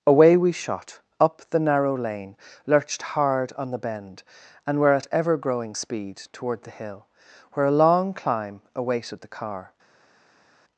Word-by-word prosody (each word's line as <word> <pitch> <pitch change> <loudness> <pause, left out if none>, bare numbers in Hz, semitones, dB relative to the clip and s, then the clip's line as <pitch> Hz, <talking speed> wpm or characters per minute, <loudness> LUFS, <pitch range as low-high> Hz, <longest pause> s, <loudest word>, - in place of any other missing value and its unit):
Away 155 +4 +10
we 180 0 +4
shot, 165 - -8 0.2
up 160 0 +3
the 165 - +3
narrow 140 -3 +2
lane, 105 -5 -7 0.3
lurched 145 +1 +1
hard 135 -3 -1
on 135 -2 -7
the 125 - -5
bend 105 -6 -9 0.4
and 145 0 -1
were 145 -1 +6
at 140 0 -1
ever 165 0 +2
growing 120 -6 -4
speed 100 -2 -7
toward 120 -4 -7
the - - -16
hill, 105 -3 -13 0.5
where 140 -1 0
a 140 - +3
long 170 +6 +5
climb 105 - -4
awaited 125 -2 -4
the - - -19
car. 100 -4 -11
135 Hz, 155 wpm, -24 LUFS, 110-150 Hz, 0.5 s, Away